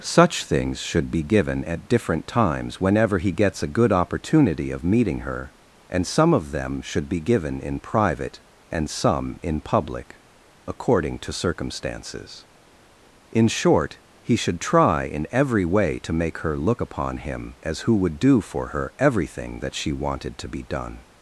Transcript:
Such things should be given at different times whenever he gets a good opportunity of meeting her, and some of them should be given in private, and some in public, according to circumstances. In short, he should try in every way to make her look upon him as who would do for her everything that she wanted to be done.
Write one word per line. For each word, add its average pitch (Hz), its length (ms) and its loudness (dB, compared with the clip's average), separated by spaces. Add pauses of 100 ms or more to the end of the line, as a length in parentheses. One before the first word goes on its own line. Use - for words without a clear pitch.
Such - 420 4
things 65 340 -2
should 67 320 -2
be 82 100 0
given 73 440 2
at 82 220 -6
different 95 380 0
times 67 560 0
whenever 101 380 4
he 90 120 0
gets 95 320 0
a 82 60 -2
good 107 240 2
opportunity 87 800 2
of 67 100 -6
meeting 90 380 2
her, 65 340 -8 (360)
and 90 180 -2
some 165 260 2
of 82 180 0
them 69 300 -4
should 73 280 -4
be 87 100 -2
given 78 400 0
in 71 220 -6
private, 76 580 -2 (320)
and 78 180 -2
some 67 540 -2
in 80 160 -2
public, 65 640 -4 (440)
according 78 540 0
to - 140 -10
circumstances. - 1120 -8 (880)
In 113 160 6
short, 104 500 2 (220)
he 117 160 2
should 90 240 -2
try 113 420 4
in 73 300 -4
every 120 320 2
way 85 340 2
to - 140 -6
make 82 260 -2
her 76 180 -2
look 90 240 0
upon 65 380 -6
him 62 460 -10
as 80 180 -6
who 113 140 2
would 87 240 0
do 131 200 6
for 67 280 -6
her 69 320 -6
everything 67 640 0
that 67 120 -6
she - 180 -4
wanted 67 460 -4
to - 100 -12
be 65 140 -8
done. 62 440 -8 (160)